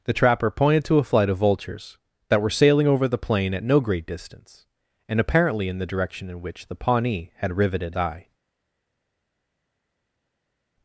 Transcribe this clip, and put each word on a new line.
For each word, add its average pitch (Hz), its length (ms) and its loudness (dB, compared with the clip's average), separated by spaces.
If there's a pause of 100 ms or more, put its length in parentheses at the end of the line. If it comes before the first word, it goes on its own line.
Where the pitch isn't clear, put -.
The 120 80 -2
trapper 120 360 2
pointed 147 360 2
to 156 120 2
a 143 60 4
flight 107 260 2
of 95 80 -2
vultures, - 600 -2 (300)
that 107 120 2
were 107 80 -2
sailing 147 380 4
over 135 200 2
the 120 120 -2
plain 98 340 0
at 95 100 -6
no 131 160 2
great 98 280 -2
distance, - 580 -14 (420)
and 110 120 0
apparently 113 500 0
in 92 80 -6
the 92 80 -4
direction 92 420 -6
in 87 140 -12
which 85 260 -12
the - 80 -10
Pawnee 117 600 -2
had 95 200 -6
riveted 90 400 -2
eye. 85 340 -6 (2500)